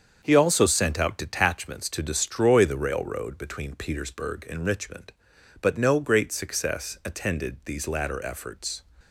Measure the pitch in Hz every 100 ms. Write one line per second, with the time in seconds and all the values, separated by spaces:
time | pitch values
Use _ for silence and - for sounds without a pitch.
0 | _ _ - 147 160 - 98 - 85 76
1 | 82 - - - 92 85 - 58 - -
2 | 80 92 - - 113 123 87 69 71 -
3 | - - 57 - 76 - 71 71 - 73
4 | 67 - 73 - - 82 87 101 - -
5 | - _ _ _ _ - 98 92 123 147
6 | 143 110 - - - - 76 - - -
7 | - - - 80 65 64 - 73 - 78
8 | 71 67 60 64 60 - - - _ _
9 | _